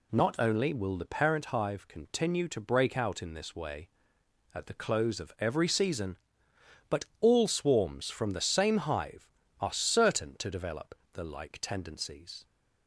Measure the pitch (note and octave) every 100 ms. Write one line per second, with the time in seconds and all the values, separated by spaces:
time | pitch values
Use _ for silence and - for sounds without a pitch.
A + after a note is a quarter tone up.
0 | _ A2 F#3 - A2+ A2 C#3 C#3 G2 F#2
1 | E2+ - D#3 D#3 D3 A#2+ G#2 G2+ - E2+
2 | D2 - E3 F3 F3+ - G#2 B2 C3 C3
3 | A2+ F2 F2 D#2+ - E2+ D#2+ D2 E2+ _
4 | _ _ _ _ _ E2 - - - A2
5 | A2+ G2+ D#2 - A2 D3 E3+ - G3 C3
6 | F#2+ F2+ _ _ _ _ - - _ D3+
7 | - _ A3+ B3 G#3+ - C#3+ B2 E2+ C#2
8 | - - G#2+ F2+ - - G#3 A3 D3+ A2+
9 | D2 - - _ _ _ G2 - - A#3
10 | A3 - D2 C2 G#2 F2+ F2 D#2 - -
11 | _ - E2 C#2+ D#2 - - G2+ E2+ D2+
12 | - C#2+ F2 - - _ _ _